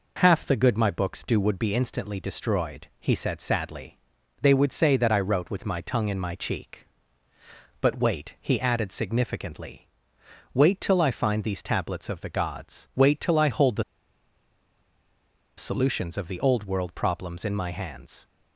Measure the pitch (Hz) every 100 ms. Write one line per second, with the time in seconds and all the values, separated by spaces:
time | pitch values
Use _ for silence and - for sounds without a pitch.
0 | _ - 185 165 - 123 127 104 110 90
1 | 95 - - 110 101 92 107 107 127 -
2 | 101 101 98 - - 98 78 71 - _
3 | - 113 98 85 - 95 82 151 127 _
4 | _ _ _ _ 143 135 139 - 151 131
5 | 113 107 98 98 90 101 104 87 - 120
6 | 107 95 90 87 - 90 - - _ _
7 | _ _ _ _ - - - _ 127 120
8 | 120 80 - - - 123 123 120 104 -
9 | 101 113 123 98 90 80 78 - _ _
10 | _ _ - - _ 123 156 196 - 185
11 | 151 - 110 107 104 101 - 104 90 90
12 | - 95 90 98 82 73 - - - -
13 | 135 147 - 160 151 - 135 110 - _
14 | _ _ _ _ _ _ _ _ _ _
15 | _ _ _ _ _ - - 101 131 -
16 | 87 101 87 92 135 123 98 95 90 -
17 | 101 87 87 85 107 101 90 82 90 135
18 | 64 - - _ _